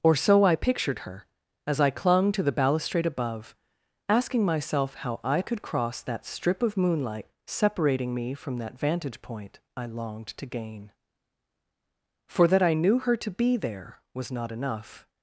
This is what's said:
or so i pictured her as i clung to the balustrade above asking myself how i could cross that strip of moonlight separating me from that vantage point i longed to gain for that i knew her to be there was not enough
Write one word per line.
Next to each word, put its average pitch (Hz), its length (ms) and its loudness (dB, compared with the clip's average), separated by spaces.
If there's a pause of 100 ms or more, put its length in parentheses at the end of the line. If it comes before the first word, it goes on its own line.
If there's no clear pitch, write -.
or 160 120 6
so 202 280 6
i 175 120 6
pictured 160 460 0
her 95 280 -12 (400)
as 147 140 0
i 139 100 6
clung 185 420 4
to 190 100 -2
the 143 80 4
balustrade 151 560 0
above 117 480 -4 (540)
asking 233 360 2
myself 147 500 0
how 120 280 -6
i 143 180 0
could 214 200 -4
cross 120 400 -2
that - 240 -6
strip - 380 -2
of 220 140 0
moonlight 151 500 0 (220)
separating 139 640 2
me 123 220 -4
from 131 220 -6
that 117 220 -6
vantage 151 420 -2
point 107 380 -10 (160)
i 123 120 -6
longed 113 420 -8
to - 160 -12
gain 110 480 -8 (1300)
for 175 200 4
that 190 160 4
i 165 120 4
knew 185 240 2
her 240 180 0
to 214 140 -6
be 247 260 0
there 98 420 -8 (140)
was 127 180 -6
not 117 200 -4
enough 113 560 -6 (160)